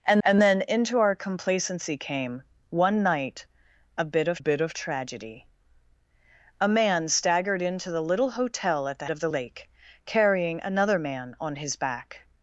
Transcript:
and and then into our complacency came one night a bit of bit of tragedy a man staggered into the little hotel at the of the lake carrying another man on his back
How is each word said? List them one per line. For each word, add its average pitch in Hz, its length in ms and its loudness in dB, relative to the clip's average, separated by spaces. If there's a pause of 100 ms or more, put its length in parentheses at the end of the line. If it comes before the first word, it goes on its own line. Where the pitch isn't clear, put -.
and 208 180 6
and 202 180 6
then 196 220 6
into 233 360 0
our 202 160 4
complacency 185 800 -4
came 131 460 -6 (260)
one 190 340 2
night 147 440 -2 (500)
a 170 80 -2
bit 156 220 0
of 170 140 -2
bit 147 240 0
of 160 140 -2
tragedy 120 720 -8 (1120)
a 202 80 4
man 202 400 2
staggered 180 540 0
into 180 280 -4
the 165 120 -2
little 190 280 0
hotel 180 580 -2
at 139 100 -6
the 147 120 -10
of 151 100 -4
the 165 80 0
lake 139 440 -6 (360)
carrying 185 560 2
another 196 360 2
man 131 420 -6
on 156 160 -6
his 143 200 -8
back 127 500 -8 (160)